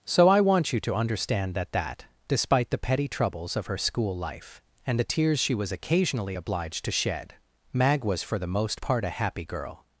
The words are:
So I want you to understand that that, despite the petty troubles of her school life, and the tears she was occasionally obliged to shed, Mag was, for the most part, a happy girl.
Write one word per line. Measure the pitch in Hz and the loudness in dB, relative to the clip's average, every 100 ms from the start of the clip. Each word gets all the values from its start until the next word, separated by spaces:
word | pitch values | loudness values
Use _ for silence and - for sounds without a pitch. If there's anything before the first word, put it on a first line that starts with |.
So | - - 180 | 2 6 8
I | 202 | 8
want | 196 190 156 | 6 4 2
you | 117 | -2
to | - | 0
understand | 101 113 107 - 107 95 | 0 0 -2 0 0 0
that | 92 90 | -2 -2
that, | 95 82 - - _ - | -2 -4 -10 -16 _ -4
despite | 135 - 131 123 | -2 2 2 2
the | - | -2
petty | - 131 143 | 0 0 -2
troubles | - 110 87 85 | -2 -2 -2 -6
of | 107 - | -6 -4
her | 95 | -4
school | - - 107 90 | -2 -2 -2 -2
life, | 85 76 - - _ _ | -6 -8 -16 -20 _ _
and | - 117 | -2 0
the | |
tears | 120 - 156 147 | 0 2 2 2
she | - | 0
was | 117 98 | -2 -2
occasionally | 95 - 175 180 123 95 | -6 0 0 2 -2 -4
obliged | 92 87 90 82 - | -6 -4 -4 -4 -6
to | - | -4
shed, | - 113 78 - - _ _ _ | -2 -2 -4 -8 -20 _ _ _
Mag | 123 131 143 | 2 4 4
was, | 113 90 | 0 -2
for | - 104 | -2 -4
the | 87 | 0
most | 95 110 - | 0 -2 -4
part, | - 123 | -2 0
a | 95 | -2
happy | - 104 - | -2 -4 -4
girl. | 82 85 107 - _ _ | -8 -8 -8 -12 _ _